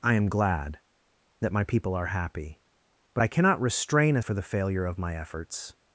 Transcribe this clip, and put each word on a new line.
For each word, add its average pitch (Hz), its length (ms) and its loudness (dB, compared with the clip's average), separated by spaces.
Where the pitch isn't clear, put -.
I 120 120 4
am 104 140 2
glad 87 500 0
that 110 100 0
my 104 120 0
people 95 300 0
are 90 140 -2
happy, 85 540 -6
but 113 100 2
I 113 60 6
cannot 175 340 2
restrain 147 560 2
a 113 60 2
for 110 140 -2
the 98 100 -2
failure 95 420 0
of 90 140 -4
my 87 160 -4
efforts." - 600 -10